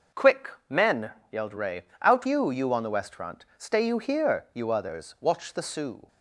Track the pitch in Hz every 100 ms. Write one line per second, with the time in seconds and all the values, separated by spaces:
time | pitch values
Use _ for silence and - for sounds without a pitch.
0 | _ - 269 262 - - _ 147 220 135
1 | 107 - _ 110 107 104 101 90 _ -
2 | 202 247 262 285 202 127 131 120 113 104
3 | 98 - 87 - - _ - 220 233 233
4 | 247 294 302 98 - - 113 110 92 82
5 | - - 139 170 - - - - 143 98
6 | - _